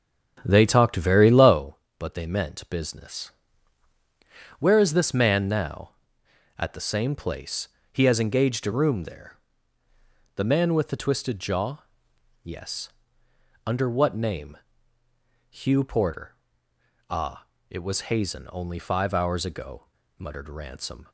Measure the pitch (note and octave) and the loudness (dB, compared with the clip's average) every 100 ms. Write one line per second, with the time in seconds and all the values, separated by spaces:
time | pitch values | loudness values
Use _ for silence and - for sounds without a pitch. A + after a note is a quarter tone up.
0 | _ _ _ _ - G2+ A2 B2+ A#2 - | _ _ _ _ 4 6 6 4 4 2
1 | E2+ F#2+ G#2+ B2 C3+ D#2+ C#2+ - _ _ | 2 6 8 10 8 6 -2 -18 _ _
2 | E2 - E2+ G2 D2+ - - F2 D#2 A#1+ | -8 -8 -4 -4 -4 -8 -8 -8 -8 -14
3 | - - - _ _ _ _ _ _ _ | -16 -16 -16 _ _ _ _ _ _ _
4 | _ _ _ - - - D#3+ G#3+ G3 D3+ | _ _ _ -20 -20 -2 4 4 4 2
5 | B2+ B2+ A#2 G2+ G2 G#2+ D#2+ - - _ | 0 2 4 2 0 -2 -4 -10 -16 _
6 | _ _ _ _ _ - D#2+ - - G#2 | _ _ _ _ _ -8 -8 -8 -6 -4
7 | B2 D3 F2+ C#2 C#2 - - _ _ - | -4 -4 -6 -6 -8 -12 -12 _ _ 2
8 | C3 A2+ A2 B2+ C3+ A#2 G#2 A#2 D#3 A2 | 2 4 0 2 0 0 -4 0 0 -2
9 | D#2+ - - _ _ _ _ _ _ _ | -6 -14 -20 _ _ _ _ _ _ _
10 | _ _ _ - G#2 D3+ F3 D#3+ D3 B2+ | _ _ _ -6 0 2 2 0 -2 -4
11 | - C3+ - G#2 - F#2 G#2+ D3 _ _ | -2 -2 -4 -6 -4 -2 -2 -8 _ _
12 | _ _ _ _ E2+ D#2 - - - _ | _ _ _ _ -14 -14 -12 -12 -14 _
13 | _ _ _ _ _ _ - B2 C3 A#2+ | _ _ _ _ _ _ -6 -2 0 2
14 | C#3+ G#2 A2+ E2+ D2 D2+ _ _ _ _ | 0 0 -4 -4 -10 -20 _ _ _ _
15 | _ _ _ _ _ - C3+ C3+ C3 A#2 | _ _ _ _ _ -8 0 0 0 0
16 | F#2 - - _ _ _ _ _ _ _ | -2 -4 -16 _ _ _ _ _ _ _
17 | _ E2+ D2+ - _ _ _ F#2+ F2+ F#2+ | _ -6 -6 -10 _ _ _ -10 -6 -8
18 | - A2+ G2 C#2+ - F2+ F2 F2 - F#2 | -4 -4 -4 -8 -12 -10 -8 -8 -4 -2
19 | G2 F2+ F2 F2+ F2+ - C2+ B1 _ _ | 0 0 0 -2 -4 -8 -12 -14 _ _
20 | _ _ E2+ C#2+ C#2+ D2 C#2+ B1+ - A#1 | _ _ -12 -12 -12 -12 -12 -12 -14 -14
21 | - | -18